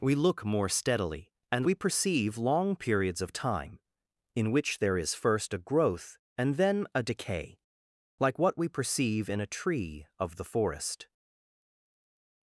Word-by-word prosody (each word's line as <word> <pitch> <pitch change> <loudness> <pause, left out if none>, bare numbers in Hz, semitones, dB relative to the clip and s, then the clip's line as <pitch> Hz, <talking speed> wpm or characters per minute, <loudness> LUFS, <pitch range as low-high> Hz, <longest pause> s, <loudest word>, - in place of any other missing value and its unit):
We 135 +2 +4
look 170 -1 +2
more 105 -1 +1
steadily, 90 - 0 0.2
and 125 +4 +2
we 180 - +4
perceive 180 - +1
long 160 +12 +2
periods 100 - 0
of 95 -2 -5
time, - - -3 0.6
in 110 -2 +1
which 145 +4 +2
there 100 -3 +2
is 85 -4 0
first 105 -1 +1
a - - -3
growth 100 - 0 0.2
and 135 +3 +1
then 200 +2 +3
a 130 - +2
decay, - - -6 0.6
like 135 0 +2
what 180 +1 +3
we 170 0 0
perceive 115 -7 0
in 100 +1 -1
a 105 - -3
tree 85 - -4
of 90 -3 -4
the - - -8
forest." - - -2
125 Hz, 155 wpm, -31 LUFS, 100-160 Hz, 0.6 s, We